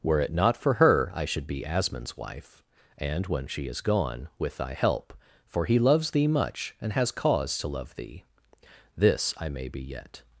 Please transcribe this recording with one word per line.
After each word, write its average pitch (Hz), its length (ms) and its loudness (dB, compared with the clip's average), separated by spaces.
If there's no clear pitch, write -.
Were 78 160 4
it - 140 0
not 95 240 2
for 135 180 0
her 98 380 6
I 78 120 -2
should 69 200 -4
be 71 200 -6
Asmund's 76 520 -2
wife, - 460 -12
and, 76 300 -2
when 71 200 -2
she 69 200 -6
is 62 140 -8
gone, 73 480 -2
with - 180 -4
thy 65 160 -4
help, 73 400 0
for 85 200 -2
he 117 140 4
loves 147 320 4
thee 147 160 2
much 147 540 -2
and 110 120 -4
has 127 180 0
cause 85 480 0
to - 80 -6
love 67 280 -6
thee, 62 280 -12
this 92 400 4
I 82 120 -6
may 69 200 -6
be 69 120 -8
yet. 65 420 -12